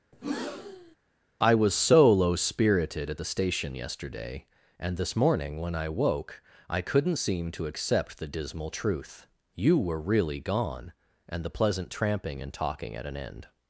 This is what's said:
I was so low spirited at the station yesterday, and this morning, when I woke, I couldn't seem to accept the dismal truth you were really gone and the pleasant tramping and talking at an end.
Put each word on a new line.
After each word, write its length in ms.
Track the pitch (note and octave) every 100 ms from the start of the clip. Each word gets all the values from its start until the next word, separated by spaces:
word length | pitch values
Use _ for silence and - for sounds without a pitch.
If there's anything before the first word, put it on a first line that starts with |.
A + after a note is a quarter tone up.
| _ - C#4+ B3 C#4 - G4+ F#4 E4+ _ _ _ _ _
I 140 | A2 A2+
was 180 | G#2+
so 380 | - - E3 C3+
low 240 | G2 F2 F2
spirited 720 | - - G#2+ F#2+ E2 D#2+ D2
at 80 | D2+
the 80 |
station 500 | D#2+ - F#2 - D#2+
yesterday, 720 | C2 B1 - C#2 A1 A#1 C2+ _ _ _ _
and 200 | F2 F2
this 180 | F2+
morning, 460 | A2+ D3 A2+ D2 D2+
when 120 | E2+
I 160 | E2+ D#2+
woke, 540 | D#2+ C#3 D2 - - _ - -
I 120 | F2+
couldn't 380 | - C#3 D#3 D#3+
seem 360 | - F2+ E2+
to 140 | - D#2
accept 540 | - - A2 - -
the 80 | D#2
dismal 420 | D#2+ C#2+ E2+ D#2
truth 560 | - A2+ D#2 - - - _ _
you 240 | - A2+ E3+
were 220 | F2+ D#2+
really 400 | D#2+ A2 D#2+ C#2+
gone 540 | D#2+ G#2 F#2+ B1 F2 _ _ _ -
and 160 | F2
the 60 | D#2+
pleasant 400 | - A2 F#2+ F2
tramping 500 | - G#2+ G#2 D#2 C#2
and 140 | C#2+
talking 420 | - D2 C#2+ A1+ A1+
at 100 | C#2+
an 120 | C#2
end. 300 | A#1+ G1+ - _